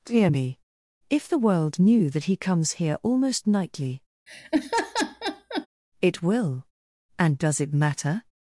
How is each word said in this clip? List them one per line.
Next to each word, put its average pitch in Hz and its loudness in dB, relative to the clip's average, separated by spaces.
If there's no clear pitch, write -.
Dear 226 4
me! 131 0
if 294 0
the 339 0
world 175 2
knew 196 6
that 147 -4
he 190 0
comes 165 0
here 156 -2
almost 254 0
nightly! 156 -2
It 175 0
will; 170 -2
and 160 2
does 151 0
it 147 -2
matter? 151 0